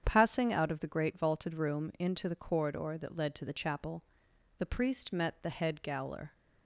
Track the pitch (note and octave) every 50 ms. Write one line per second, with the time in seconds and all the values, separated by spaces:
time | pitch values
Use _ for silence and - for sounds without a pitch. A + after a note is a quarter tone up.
0 | - - - A3 A3+ A3 - - B3 A#3+ G3+ D#3+ D#3+ D#3 D#3+ D#3 - D3+ - D#3+
1 | D#3 D#3 - - E3+ D#3 D#3 D#3 - F3 D#3+ D#3+ D#3 D3 D3 D3 D#3 D#3 - -
2 | F3 F3+ F#3 - - - E3+ _ - - F3 D#3+ D3+ D3 C#3+ - - D#3 D#3 D#3+
3 | E3 - - E3+ D#3 D3 C#3+ - D3 D3+ C#3+ - - E3 D3 - - D#3+ E3 E3+
4 | - _ _ _ _ _ _ _ _ _ _ _ F3+ - - - B3 C4 C4 -
5 | - - - F3 E3 D#3+ - - - E3+ - - E3+ D#3+ D#3 D3+ - D3+ C#3+ C3+
6 | C3+ C3+ C#3 - - D3 _ _ _ _ _ _ _